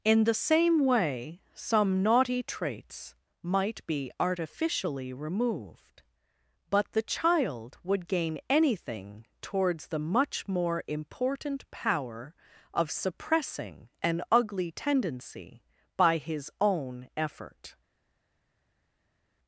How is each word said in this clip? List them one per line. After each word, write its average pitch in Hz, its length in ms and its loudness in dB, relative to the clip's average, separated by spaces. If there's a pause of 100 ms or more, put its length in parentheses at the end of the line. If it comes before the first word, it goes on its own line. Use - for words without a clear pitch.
In 220 200 6
the 220 100 4
same 320 520 4
way 165 560 2 (120)
some 196 480 2
naughty 247 420 4
traits - 720 -8 (280)
might 190 420 -2
be 143 340 -4
artificially 165 920 -2
removed 156 880 -4 (720)
but 202 220 2
the 220 100 2
child 180 800 0
would 180 240 -2
gain 165 320 0 (100)
anything 117 760 0 (140)
towards 180 460 0
the 156 120 -2
much 185 480 0
more 175 400 0
important 269 840 -4
power 127 640 -4 (400)
of 165 160 2
suppressing 123 1000 -4 (120)
an 170 300 0
ugly 208 400 2
tendency 127 880 -4 (360)
by 165 200 4
his 151 320 -6 (120)
own 135 560 0
effort. - 580 -8 (1700)